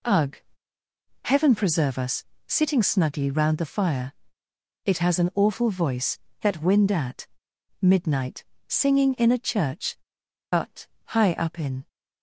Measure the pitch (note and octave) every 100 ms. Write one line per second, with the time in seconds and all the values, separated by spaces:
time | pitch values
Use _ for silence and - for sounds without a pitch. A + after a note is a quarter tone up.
0 | B3 F#3 C#3 - _ _ _ _ _ _
1 | _ - - C#4 D4+ A3 F#3+ D#3 C#3+ C3
2 | B2+ - - - _ - D4+ C#4 G3 -
3 | D#3 C#3+ C#3 C#3 D#3 D#3 E3 - F#3 C3
4 | C3 _ - _ _ _ _ _ - F3+
5 | F3 F3 F3 - G#3 G3+ A#3+ F#3 D#3 B2
6 | - - - _ G#3 F3+ D#3+ G3+ G3+ F#3
7 | B2+ - - _ _ _ _ _ F3+ F#3
8 | E3 C#3 B2+ - _ - _ - C#4 C#4
9 | C4+ B3+ A#3 B3 - A3 C#3+ - - -
10 | _ _ _ _ _ E3+ D3 - - _
11 | - A3+ G3+ - E3 - C#3+ C3 - _
12 | _ _